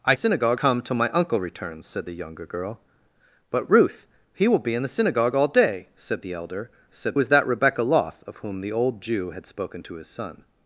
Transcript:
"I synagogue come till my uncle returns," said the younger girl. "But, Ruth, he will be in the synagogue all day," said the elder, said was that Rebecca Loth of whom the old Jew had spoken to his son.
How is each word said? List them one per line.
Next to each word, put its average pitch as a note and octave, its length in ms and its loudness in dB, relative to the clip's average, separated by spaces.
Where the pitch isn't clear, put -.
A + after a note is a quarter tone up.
"I C3+ 120 4
synagogue B2 440 2
come B2 240 2
till B2 160 -2
my A#2 140 2
uncle E3+ 280 0
returns," E2 460 -8
said F#2 180 -8
the F2 80 -10
younger D#2+ 340 -10
girl. F#2 360 -8
"But, B2 200 -2
Ruth, G3 360 6
he G#3 160 2
will G3 100 4
be A2+ 140 -2
in A#2+ 80 -2
the C3+ 80 -4
synagogue B2 440 2
all C#3 140 4
day," C#3 480 2
said - 260 -6
the F#2 120 -8
elder, F2 360 -8
said - 260 -4
was C3+ 160 2
that C#3+ 180 4
Rebecca B2 340 2
Loth A#2 460 0
of F#2+ 100 -14
whom G2 220 -8
the G2+ 140 -6
old A#2 260 -2
Jew F#2+ 300 -4
had F#2 160 -14
spoken F2+ 380 -10
to - 100 -14
his E2 160 -14
son. E2+ 340 -12